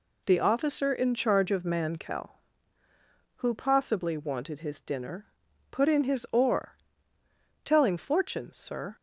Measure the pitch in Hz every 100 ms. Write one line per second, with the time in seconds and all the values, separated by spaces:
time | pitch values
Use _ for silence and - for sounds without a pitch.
0 | _ _ - 180 180 233 302 - 277 269
1 | 254 240 233 196 185 190 175 170 160 165
2 | - 73 - _ _ _ _ _ _ _
3 | _ _ _ _ 247 226 269 269 - 196
4 | 170 156 147 131 - 147 156 147 - 135
5 | 123 180 - _ _ _ _ - 285 294
6 | 262 269 - 240 262 196 - _ _ _
7 | _ _ _ _ _ _ - 311 247 175
8 | - 320 370 156 123 - - 139 156 214